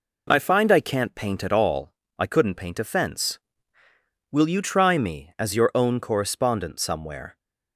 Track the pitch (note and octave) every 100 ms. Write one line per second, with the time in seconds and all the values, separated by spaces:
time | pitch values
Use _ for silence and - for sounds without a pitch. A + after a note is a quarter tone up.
0 | _ _ - C#3 - F#3+ A3 F3+ - C3+
1 | A#2+ - G#2+ G2 F#2 G#2 G2+ C#2 C#2+ _
2 | _ - G2 D#3+ A2+ F2+ F2+ F2 A2 F#3+
3 | A2 - - - _ _ _ _ _ _
4 | _ _ _ C#3+ D#3 F#3 G3+ F#3+ F#3 E3+
5 | G2+ D2 D2+ - G#2+ G#2+ A#2 B2+ B2 A#2+
6 | - G#2 G2+ - B2+ A2 E2+ - - D#2+
7 | D#2 C#2 - _ _ _ _